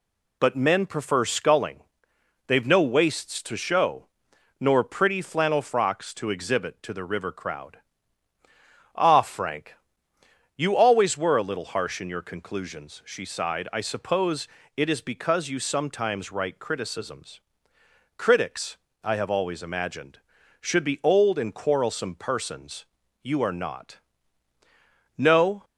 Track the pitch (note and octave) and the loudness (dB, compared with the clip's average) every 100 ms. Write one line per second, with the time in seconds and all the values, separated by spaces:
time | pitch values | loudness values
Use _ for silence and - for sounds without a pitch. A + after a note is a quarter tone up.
0 | _ _ _ _ B2+ C3 C#3 F#3 F#3+ D3+ | _ _ _ _ 2 4 2 2 0 -6
1 | - C#3 A2+ - D3+ D3+ F2+ C#2 _ _ | 0 0 2 0 4 4 2 -8 _ _
2 | _ _ _ _ - C3 A#2+ F#3 C#3+ B2+ | _ _ _ _ 0 0 4 4 6 4
3 | E3 - - - - A2 - F#3 B2 C2 | 2 -2 -10 -12 -8 -8 0 0 0 -4
4 | _ _ _ _ _ _ C3 C3 A#2 - | _ _ _ _ _ _ 2 4 2 0
5 | G3 F#3+ F3 D#3+ D#3 D3+ - A#2+ G2+ F#2+ | 0 0 -4 0 2 2 0 0 0 -2
6 | - - A2 F#2 F2+ B2 F2 - - G2+ | -10 -8 -6 -4 -2 -2 -2 -12 -12 -10
7 | F2+ G#2 F#2 - F#2 C#2+ C#2 - _ _ | -4 -4 -4 -8 -8 -8 -12 -20 _ _
8 | _ _ _ _ _ _ _ _ _ - | _ _ _ _ _ _ _ _ _ 2
9 | E3 D3 - - F2+ D2+ - - _ _ | 6 6 4 -6 -6 -6 -14 -20 _ _
10 | _ _ _ _ _ - F3 G3+ A#3+ A#3 | _ _ _ _ _ -4 0 6 6 6
11 | G3 - E3 C3 G2 F#2 D#2 G2 F2+ - | 4 2 2 2 0 -6 -4 -4 -4 -4
12 | F2+ F2 - F2 - G2+ F2+ E2 D2 - | -6 -8 -8 -14 -8 -8 -8 -12 -16 -20
13 | - - F2+ - E2+ E2 F#2 A2+ G#2+ - | -16 -14 -10 -6 -4 -4 -6 -6 -6 -10
14 | - F3+ F3+ D3+ - - _ - D3+ C#3+ | -2 0 0 -4 -8 -18 _ -4 -2 -2
15 | - A#2+ - F3 C#3 C3+ - C#3+ D3 - | -6 -6 -2 -2 -2 -6 -4 -4 -4 -4
16 | A2+ G2+ F2+ G2 F#2+ - - D3 A2 - | -4 -4 -6 -6 -6 -8 -8 -6 -6 -8
17 | - C#2 D2+ - _ _ _ _ _ _ | -10 -16 -20 -20 _ _ _ _ _ _
18 | _ - - A#3 G2+ - - - _ _ | _ -2 4 4 4 -6 -10 -12 _ _
19 | G#2 G#2+ G2 G2 F2+ E2 E2+ F2+ F2+ D#2+ | -4 -2 0 0 -2 -6 -6 -6 -6 -8
20 | C#2 _ _ _ _ _ - F3 D3 C#3+ | -16 _ _ _ _ _ -2 0 0 0
21 | D3+ G3 G3+ D#3+ A2+ - - C#3+ A#2 - | 2 4 4 2 -4 -4 0 2 0 -2
22 | G2 F2 - B2 - C#2 C#2 - - _ | -8 -8 -4 -4 -6 -12 -14 -18 -18 _
23 | _ _ B2+ D3 A2 F2+ F2 C2 - - | _ _ -6 -2 -2 -2 -8 -10 -16 -20
24 | _ _ _ _ _ _ _ _ _ _ | _ _ _ _ _ _ _ _ _ _
25 | _ - C#3+ E3 F3+ G3+ _ | _ 2 6 6 4 -2 _